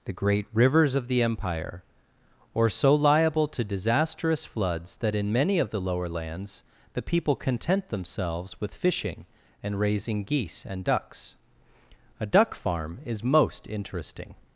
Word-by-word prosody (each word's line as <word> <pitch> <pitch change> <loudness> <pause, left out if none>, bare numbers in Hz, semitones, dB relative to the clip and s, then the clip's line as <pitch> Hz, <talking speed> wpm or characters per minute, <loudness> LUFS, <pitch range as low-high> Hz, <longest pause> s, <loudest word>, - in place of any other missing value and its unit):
The - - -5
great 100 +2 0
rivers 130 +5 +5
of 130 -3 -1
the 125 -1 +2
empire 90 -7 -2 0.7
or 115 0 +3
so 135 +6 +4
liable 150 +1 +4
to 130 -5 -3
disastrous 120 - 0
floods 90 -5 -3
that 110 -2 -1
in 105 0 -1
many 145 - +3
of - - +1
the 105 - -3
lower 90 -1 -2
lands 85 +4 -5 0.3
the - - -3
people 165 -4 +1
content 170 +12 -1
themselves 90 -2 -4
with 105 -1 -5
fishing 180 -1 -1 0.4
and 100 0 -3
raising 105 0 0
geese 100 - -2
and 95 -1 -6
ducks. - - -2 0.8
A - - -2
duck - - +5
farm 85 +1 -4
is 115 -4 -5
most 150 +5 +3
interesting. 100 -6 -7
105 Hz, 150 wpm, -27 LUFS, 95-140 Hz, 0.8 s, rivers